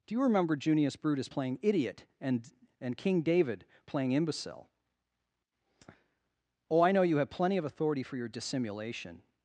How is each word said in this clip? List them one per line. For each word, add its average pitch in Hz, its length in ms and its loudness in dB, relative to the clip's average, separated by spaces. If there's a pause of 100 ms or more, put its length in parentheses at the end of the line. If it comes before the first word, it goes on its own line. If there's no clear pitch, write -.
"Do 208 100 -6
you 247 100 0
remember 185 340 4
Junius 151 400 2
Brutus 147 320 -2
playing 131 360 -4
idiot 185 440 0 (140)
and 127 320 -2 (280)
and 123 180 -6
King 185 240 0
David 143 420 2 (220)
playing 131 260 -2
imbecile?" 143 560 -2 (2000)
"Oh, 165 120 4
I 180 100 6
know 196 100 4
you 165 160 2
have 139 120 0
plenty 185 280 0
of 160 60 -2
authority 151 380 -2
for - 140 -10
your 120 120 -6
dissimulation." 110 960 -6 (220)